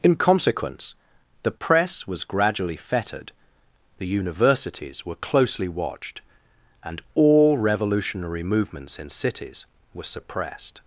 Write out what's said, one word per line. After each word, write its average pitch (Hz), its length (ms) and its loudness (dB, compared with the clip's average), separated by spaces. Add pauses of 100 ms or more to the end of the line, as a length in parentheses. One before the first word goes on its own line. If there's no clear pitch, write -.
In 175 120 8
consequence, - 800 0 (480)
the 117 80 0
Press - 560 -4
was 90 160 -6
gradually 98 540 -2
fettered, - 560 -6 (680)
the 95 80 -6
universities 92 960 0
were 85 220 -10
closely 120 400 2
watched, 82 560 -8 (600)
and 82 200 -10 (100)
all 151 460 6
revolutionary 101 840 0
movements 90 560 -2
in 73 140 -12
cities - 560 -6 (280)
were 87 100 -10
suppressed. - 680 -8 (100)